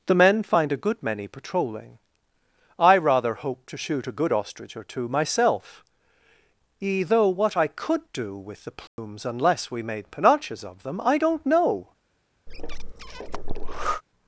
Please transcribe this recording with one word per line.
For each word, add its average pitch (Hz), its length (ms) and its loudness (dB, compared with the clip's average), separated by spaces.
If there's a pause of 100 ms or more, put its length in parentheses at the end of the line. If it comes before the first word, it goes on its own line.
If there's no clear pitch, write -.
The 185 80 4
men 196 280 6
find 160 280 2
a 139 60 0
good 214 240 -4
many 104 260 -4
patrolling. 117 720 -6 (800)
I 185 180 8
rather 131 380 2
hope 131 320 -8
to - 100 -12
shoot 139 300 -4
a 127 40 -6
good 147 220 -2
ostrich 104 420 -4
or 113 80 -12
two 123 240 -8
myself 147 760 -2 (1000)
e 190 200 -2
though 214 240 4
what 190 320 0
I 160 100 4
could 311 340 -2 (120)
do 101 240 -6
with 98 260 -14
the - 80 -10
plumes 107 540 -14
unless 131 460 0
we 117 100 -6
made 110 300 -8
panaches 190 520 2
of 95 200 -16
them, 151 200 -8
I 269 140 2
don't 320 280 0
know! 277 420 2 (2500)